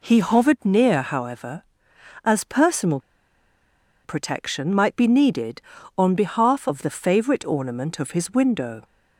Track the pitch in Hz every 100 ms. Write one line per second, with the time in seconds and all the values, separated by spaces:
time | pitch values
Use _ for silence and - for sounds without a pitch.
0 | - 233 175 233 254 294 202 202 254 151
1 | 131 139 120 120 123 156 _ _ _ _
2 | - - - 214 - - 330 - 185 139
3 | _ _ _ _ _ _ _ _ _ _
4 | - 151 - 143 - - 143 196 208 -
5 | 240 247 285 139 113 - _ - - -
6 | 185 185 196 - 233 277 - 143 - -
7 | 185 196 233 269 - 151 131 120 143 165
8 | 135 170 170 254 262 214 120 113 - _
9 | _